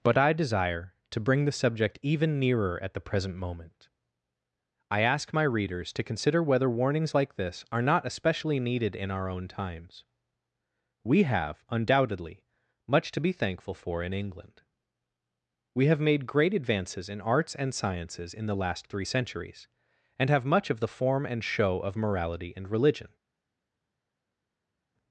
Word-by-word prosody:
But 120 +2 +5
I 140 +3 +7
desire 95 - -1 0.2
to 120 - -3
bring 135 +6 +3
the 145 - +2
subject 115 -5 0
even 155 0 +1
nearer 110 -9 +1
at 95 0 -7
the 100 - -7
present 95 0 -3
moment. 85 -3 -11 1.0
I 105 +1 +2
ask 130 +6 +2
my 155 -1 +2
readers 95 - -1
to - - -3
consider 150 - +1
whether 130 -3 +4
warnings 140 +6 +1
like 140 -2 +2
this 90 -2 -5
are 115 +1 0
not 155 +8 +3
especially 155 -3 0
needed 120 -5 -1
in 95 0 -5
our 95 0 -3
own 90 0 -7
times. 90 -3 -10 1.0
We 150 - +6
have, 90 - -2
undoubtedly, 110 -7 +1 0.4
much - - +3
to - - -3
be 175 +4 +2
thankful 100 - -4
for 85 -1 -5
in 90 +2 -5
England. 95 -3 -9 1.1
We 130 +2 +4
have 155 0 +5
made 150 -3 +3
great 150 - +3
advances 100 - -2
in 100 +1 -9
arts 155 +10 +1
and 135 -3 -3
sciences 85 -4 -5
in 110 0 -7
the 105 - -1
last 90 -2 -3
three 100 -2 -5
centuries, 130 +5 -4 0.5
and 130 +2 +2
have 140 -3 +4
much 195 +7 +3
of 110 - -1
the 115 - 0
form 135 +2 0
and 120 -3 -4
show 95 -4 +1
of 100 +1 -5
morality 90 -5 -3
and 95 +1 -11
religion. 130 +7 +2
110 Hz, 160 wpm, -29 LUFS, 95-140 Hz, 1.1 s, I